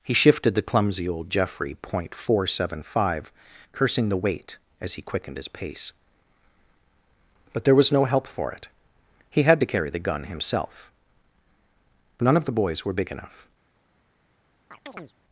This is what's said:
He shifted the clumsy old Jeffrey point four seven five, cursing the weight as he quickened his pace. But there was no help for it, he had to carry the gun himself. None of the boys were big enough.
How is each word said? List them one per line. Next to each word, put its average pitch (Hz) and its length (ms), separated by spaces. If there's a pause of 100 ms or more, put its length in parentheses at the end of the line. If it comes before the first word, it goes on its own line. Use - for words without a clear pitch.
He 127 100
shifted 120 420
the 107 80
clumsy 98 440
old 82 220
Jeffrey 92 460
point - 400
four 101 320
seven 82 340
five, 90 500 (400)
cursing 123 380
the 98 80
weight 95 400 (220)
as - 160
he - 60
quickened - 360
his 67 100
pace. - 440 (1600)
But 117 120
there 135 100
was 135 160
no 139 140
help 135 220
for 67 240
it, - 180 (600)
he 151 140
had 147 180
to 131 60
carry 85 240
the 87 100
gun 82 260
himself. - 680 (1300)
None 131 160
of 165 80
the 139 60
boys 98 340
were 98 80
big 95 180
enough. - 380 (1800)